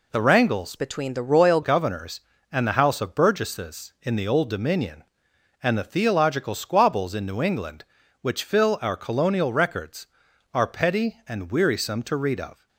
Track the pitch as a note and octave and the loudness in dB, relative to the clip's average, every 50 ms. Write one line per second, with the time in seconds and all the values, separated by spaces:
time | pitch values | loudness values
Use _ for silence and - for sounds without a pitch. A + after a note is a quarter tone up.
0 | _ _ - A2+ G#2+ B2+ E3+ A3+ B3 F#3+ A#2 F#2+ F2 - - _ C#3+ - - - | _ _ -4 2 4 6 6 6 6 4 0 -4 -4 -8 -8 _ -8 -6 -6 -6
1 | C#3 C3 B2+ B2 B2 C3 C#3+ D#3+ F3 F3+ E3+ D#3+ - - C#3 E3+ D#3+ A#2+ F#2 E2 | -6 -4 -4 -6 0 4 6 6 6 6 6 2 2 2 0 2 2 -2 -4 -4
2 | D#2+ G2 - - _ _ _ _ _ _ - C3 A#2+ G#2+ G2+ B2+ C#3+ D3 - - | -10 -14 -14 -16 _ _ _ _ _ _ -4 -2 0 2 2 4 2 2 2 -2
3 | - F2+ - - D#3+ G#3 G#3 E3+ A#2 - - - F2+ D#2+ - - - - _ _ | -6 -4 2 4 4 4 4 0 -6 -8 -6 -10 -12 -12 -12 -16 -18 -18 _ _
4 | _ B2+ A#2 G#2+ F#2+ G2+ B2 D#3 D#3 A#2 A2 F#2+ A2 D3 F#3+ F#3 B2 E2 D2+ D2+ | _ -4 -2 -2 0 0 0 0 0 0 -4 -4 -2 -2 -2 -2 -2 -6 -8 -18
5 | - _ _ _ _ _ _ _ _ _ _ _ - B2 A2+ G#2 F#2 - - E3 | -20 _ _ _ _ _ _ _ _ _ _ _ -2 0 0 0 -2 -4 -4 0
6 | A3 A#3 G3+ E3 D#3 D#3 C#3+ C#3 - A#2 G#2 - - _ - G3 A#3 A3+ D3+ G#2 | 0 2 2 4 2 2 0 -2 -6 -6 -8 -8 -6 _ 2 4 4 4 2 -2
7 | F#2 F2+ F#2+ G#2+ G2+ F#2+ F#2+ G#2+ D3+ G3+ F#3+ B2 E2+ D#2 D#2 D2+ - _ _ _ | -4 -4 -6 -6 -6 -4 -4 -2 -2 -2 -2 -4 -6 -8 -12 -16 -20 _ _ _
8 | _ _ _ _ - C3 A#2 - - - - G#3+ A3 A3 G#3+ - A#2+ A2 F#2+ - | _ _ _ _ -6 -4 -4 -4 -6 0 2 2 2 2 0 -2 -2 -4 -4 -4
9 | - - A#2 B2+ D#3 F#3+ G3 F#3+ E3 C3 A2+ C#3 F3 E3 - F#2 D#2 D2+ - - | -6 -4 -2 0 0 0 0 0 -2 0 0 0 0 0 -2 -10 -10 -10 -16 -20
10 | - _ _ _ _ _ _ _ _ _ - B2 A2+ - - - E3 F3 F3 G#3+ | -20 _ _ _ _ _ _ _ _ _ 0 0 0 0 0 0 0 2 2 0
11 | A3+ A3+ - _ _ - A#2+ G2+ F2+ E2+ G#2+ D3+ G3 E3 A2 G2 - - G#2+ A2+ | -2 -2 -4 _ _ -10 -8 -8 -6 -4 -2 0 2 0 0 -2 -4 -6 -6 -6
12 | A#2 - D3+ C#3 C#3 C#3 C3 F#2 E2 - - _ _ _ _ | -4 -4 -4 -2 -2 -2 -4 -4 -8 -14 -14 _ _ _ _